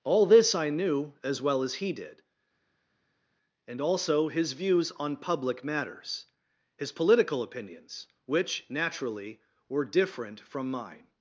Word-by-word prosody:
All 210 - +5
this 225 +1 +9
I 155 -4 0
knew 150 -3 -1
as 135 -1 -3
well 140 -2 +2
as 130 -1 -2
he 195 -1 -3
did, 170 - -13 1.4
and 120 +2 -10
also 155 -1 +1
his 165 -2 -1
views 175 +1 +1
on 145 0 -4
public 130 -8 -3
matters, 150 0 -5 0.5
his - - -6
political 450 0 +4
opinions, - - -12 0.2
which - - -1
naturally 115 -10 -4 0.3
were 145 +2 -2
different 125 - -1
from 130 +3 -7
mine. 125 -3 -9
150 Hz, 135 wpm, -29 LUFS, 130-180 Hz, 1.4 s, this